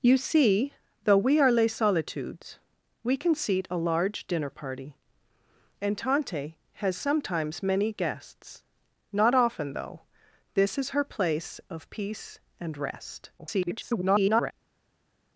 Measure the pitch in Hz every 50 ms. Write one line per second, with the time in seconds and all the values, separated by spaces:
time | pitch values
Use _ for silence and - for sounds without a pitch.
0 | - 240 262 262 - - - 311 285 214 190 202 262 277 - _ _ _ _ _
1 | _ 214 202 196 196 254 285 311 285 254 240 233 226 220 - - 226 208 190 165
2 | 151 - - 151 123 131 - - - - - _ _ _ _ _ _ _ _ _
3 | _ 233 269 269 - 349 311 - - - 190 185 185 - 185 170 165 170 165 165
4 | 180 208 208 - - - 180 160 151 139 _ - 151 135 131 135 131 151 - _
5 | _ _ _ _ _ _ _ _ _ _ _ _ _ _ _ _ 202 202 208 202
6 | 208 254 269 302 277 - 185 147 139 160 160 _ _ _ _ - 208 190 180 -
7 | - 285 294 311 - - 190 165 151 151 156 - - 190 190 196 208 220 208 -
8 | 180 151 113 135 - - - _ - - - - _ _ _ _ _ _ _ _
9 | _ _ - 202 214 233 254 262 240 233 - - 151 143 143 135 67 - - -
10 | _ _ _ _ _ _ _ _ _ _ _ 190 196 202 - 277 262 - - 285
11 | 277 _ - - 185 165 156 165 - - - - _ _ 170 160 - _ - -
12 | 202 202 214 - - - - - _ _ _ _ 175 165 147 143 143 - - -
13 | - - - - - - _ _ 156 - - 196 180 170 226 - - - 240 185
14 | 180 185 196 214 196 196 220 226 - - _ _ _ _ _ _ _ _ _ _
15 | _ _ _ _ _ _ _